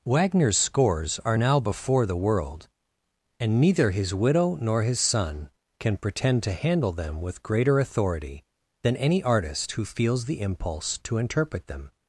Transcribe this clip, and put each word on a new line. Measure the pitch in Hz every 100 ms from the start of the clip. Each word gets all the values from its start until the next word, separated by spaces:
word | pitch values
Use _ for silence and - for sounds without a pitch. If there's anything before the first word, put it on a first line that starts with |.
Wagner's | - 139 190 185 135 -
scores | - - 123 80 80 -
are | 117
now | 113 120 143
before | 107 95 - 131
the | 107
world; | 87 101 104 71 76 - _ _ _ _ _ _ _
and | 117 113
neither | 165 180 117
his | 92 95
widow | 95 120 160 175 175
nor | 113 110
his | 110 123
son | - 117 85 73 76 _ _ _
can | 113 98
pretend | 104 - 131 123
to | 104
handle | 85 156 175 110
them | 85 80 78
with | 90 -
greater | - 110 131 139
authority | 131 - 98 82 71 71 _ _ _ _
than | 120
any | 120 139 185
artist | 127 113 78 73 -
who | -
feels | 104 - 117 123
the | 117 -
impulse | 101 92 90 80 - -
to | - 113
interpret | 120 - 156 95 -
them. | 71 71 _